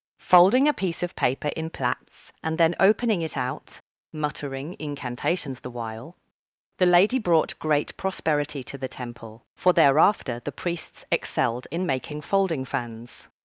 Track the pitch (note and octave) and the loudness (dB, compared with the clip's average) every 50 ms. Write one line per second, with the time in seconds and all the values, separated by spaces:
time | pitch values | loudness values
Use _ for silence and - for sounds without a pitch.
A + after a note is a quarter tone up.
0 | _ _ _ _ - - - F3 F3+ F#3+ A3+ C4 C#4 D4+ C#4 - G3 F3 E3 - | _ _ _ _ 2 6 8 8 8 8 6 4 4 2 2 2 -2 -2 0 -2
1 | F3 F3 - - D3 B2 C3+ _ - D3+ - - D#3+ D#3+ - - C3+ B2 B2+ _ | -4 -4 -2 0 0 0 0 _ -4 -4 -4 -4 -6 -6 -4 -2 -2 -2 -2 _
2 | _ - - - - - _ _ - D#3+ D#3+ D#3+ E3+ D#3+ - - - G3 G#3+ - | _ -16 -14 -14 -14 -14 _ _ -4 -4 2 2 2 2 4 4 4 4 4 2
3 | - A#3 G#3+ E3+ E3 D#3 - D3 B2 B2+ D3 - _ - - - _ _ _ _ | 0 0 0 0 -2 -2 -2 -2 -2 -2 -4 -6 _ -14 -14 -14 _ _ _ _
4 | _ _ - D#3 D3+ D3 - - - C#3 C3+ C3+ C3+ D#3+ - _ D#3+ D3 D3 - | _ _ -4 -4 -4 -2 -2 -4 -6 -6 -6 -6 -6 -8 -8 _ -6 -6 -6 -4
5 | - B2 A#2+ - - D3 F3 F#3 - C#3+ C3 - - B2+ A#2+ A#2+ A#2 A2 A2 A2 | -6 -6 -6 -2 -2 -2 -2 -2 -4 -6 -8 -6 -8 -8 -6 -6 -6 -6 -6 -8
6 | B2 D#3+ - _ _ _ _ _ _ _ _ _ _ _ _ - F#3 F3+ F3 F3 | -10 -12 -16 _ _ _ _ _ _ _ _ _ _ _ _ 0 2 4 6 4
7 | F#3+ G#3 B3 C4 G#3 F3+ E3+ D#3+ - - - _ - D#3 D3+ C#3+ - - - - | 4 4 2 0 2 4 4 4 4 0 -8 _ 0 2 2 2 0 -4 -10 -4
8 | - F#3+ - - _ E3 D3+ D3 D3 - - C#3+ B2 - - C3 C3+ B2+ - - | -4 -4 -4 -2 _ 0 0 0 -2 -4 -6 -8 -8 -8 -8 -6 -6 -8 -6 -6
9 | B2+ A#2+ A#2 - - A2 G#2+ A2+ _ _ _ _ - F#3 E3+ F3 D#3 C#3 C3+ D3+ | -8 -8 -6 -10 -12 -12 -14 -16 _ _ _ _ 2 4 6 6 6 6 6 6
10 | E3+ G3 G#3 - - - A#2 B2 _ C#3+ - - - F3+ F3 E3+ - - - - | 6 4 4 0 -6 -6 -6 -4 _ -8 -8 -4 -4 -4 -2 -2 -6 -6 -6 -8
11 | - _ - - - - - - C#3 A#2+ A2+ B2 - - - F3 F#3 E3 C3 C3 | -2 _ -2 -2 -2 -4 0 0 0 2 0 -4 -8 -6 -4 -2 0 0 -2 -2
12 | - - D3 D3+ D3 - G3 G3 G3 F3+ E3 C3+ C3 - - C3 A#2+ A#2 A2+ A2+ | -4 -6 -8 -8 -4 0 2 2 2 2 0 -4 -4 -4 -4 -4 -4 -6 -10 -10
13 | A#2 - - - - - _ _ | -10 -12 -12 -14 -14 -18 _ _